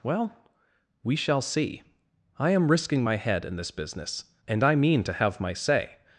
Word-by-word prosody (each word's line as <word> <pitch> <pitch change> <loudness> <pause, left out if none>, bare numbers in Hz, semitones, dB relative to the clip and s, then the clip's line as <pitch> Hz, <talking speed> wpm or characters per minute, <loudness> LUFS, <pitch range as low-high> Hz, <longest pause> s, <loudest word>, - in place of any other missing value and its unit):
Well, 230 0 -2 0.7
we 125 +5 +1
shall 145 -2 +1
see. 150 +4 -2 0.6
I 160 +6 +3
am 180 -5 +4
risking 155 -6 +3
my 110 -1 +1
head 100 -5 -1
in 90 +1 -8
this 85 +1 -6
business, 75 - -7 0.2
and 110 +3 0
I 150 +2 +6
mean 145 -4 +4
to - - -4
have - - 0
my - - -3
say." - - 0
140 Hz, 185 wpm, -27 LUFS, 110-155 Hz, 0.7 s, I